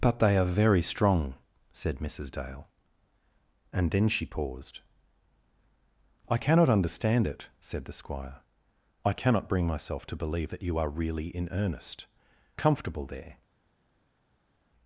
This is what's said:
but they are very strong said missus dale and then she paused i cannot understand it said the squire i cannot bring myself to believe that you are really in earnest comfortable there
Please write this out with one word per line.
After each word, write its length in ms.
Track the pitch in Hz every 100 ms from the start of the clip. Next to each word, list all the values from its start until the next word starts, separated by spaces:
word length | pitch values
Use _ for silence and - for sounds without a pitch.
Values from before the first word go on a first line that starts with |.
but 160 | 123 -
they 180 | 107
are 240 | 98 90 90
very 220 | 110 95
strong 540 | - - 104 90 71 67 _ _ _
said 300 | - 82 69
missus 300 | 78 - 69
dale 360 | 69 67 67 69 _ _ _ _ _ _ _ _ _ _
and 200 | - 85
then 180 | 98 107
she 160 | -
paused 540 | 76 82 71 64 69 - _ _ _ _ _ _ _ _ _ _ _ _ _ _ -
i 120 | 120
cannot 300 | - 165 147
understand 580 | 107 85 - 110 120 87
it 220 | - - _
said 240 | - 78
the 80 | 65
squire 480 | - - 71 67 67 _ _ _ _ _ _
i 80 | 104
cannot 360 | 98 127 107 -
bring 180 | 95 85
myself 400 | 78 - 71 -
to 140 | 80
believe 320 | 78 85 80
that 120 | -
you 160 | 90 80
are 100 | 78
really 460 | 76 80 80 80
in 140 | 87 87
earnest 560 | 95 101 73 - - - _ _ _ _ -
comfortable 480 | 156 143 - 78 69
there 300 | 67 76 73 _ _ _ _ _ _ _ _ _ _ _ _ _ _